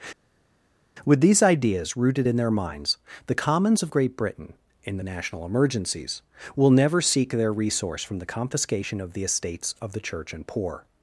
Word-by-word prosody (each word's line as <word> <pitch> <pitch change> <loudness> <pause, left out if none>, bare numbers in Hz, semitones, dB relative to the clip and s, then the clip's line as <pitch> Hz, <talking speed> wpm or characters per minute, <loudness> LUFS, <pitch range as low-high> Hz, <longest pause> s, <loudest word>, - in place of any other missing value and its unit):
With 145 -2 +5
these 200 +4 +7
ideas 125 - +3
rooted 130 +1 +2
in 120 - +2
their 120 -1 +1
minds, 80 -9 -1 0.3
the - - -2
Commons 195 +8 +3
of 160 -4 -5
Great 130 -4 0
Britain, 105 -4 -6 0.3
in 100 - -7
the 95 - -8
national 90 -2 -8
emergencies, 120 -1 -1 0.3
will 135 -1 +6
never 145 +7 +5
seek 135 -4 +3
their 115 -2 +1
resource 105 0 -2
from 100 -4 -7
the 90 - -11
confiscation 115 -5 -3
of 90 -2 -11
the 95 +2 -7
estates 85 -2 -2
of - - -9
the - - -8
Church - - -8
and - - -13
poor. - - -7
120 Hz, 175 wpm, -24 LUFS, 100-140 Hz, 0.3 s, these